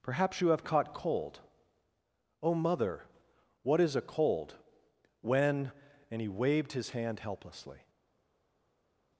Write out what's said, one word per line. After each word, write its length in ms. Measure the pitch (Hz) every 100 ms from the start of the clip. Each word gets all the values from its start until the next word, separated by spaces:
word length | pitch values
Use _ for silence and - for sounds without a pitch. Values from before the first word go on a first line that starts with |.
"Perhaps 400 | - 131 190 -
you 80 | 175
have 160 | 156
caught 300 | - 151 -
cold?" 480 | - 180 113 73 - - _ _ _ _ _ _ _ _ _
"Oh, 120 | 160
mother 480 | 165 165 170 104 78 - _ _ _ _ _
what 200 | 123 160
is 120 | 170
a 60 | 135
cold, 560 | - - 151 85 76 - - _ _ _ _ _
when," 520 | 107 131 143 143 135 - - - _
and 120 | 113
he 80 | 110
waved 420 | 95 131 151 143
his 180 | 131 113
hand 300 | 123 117 107
helplessly. 640 | 110 95 87 - 67 69 _ _ _ _ _ _ _ _ _ _ _ _ _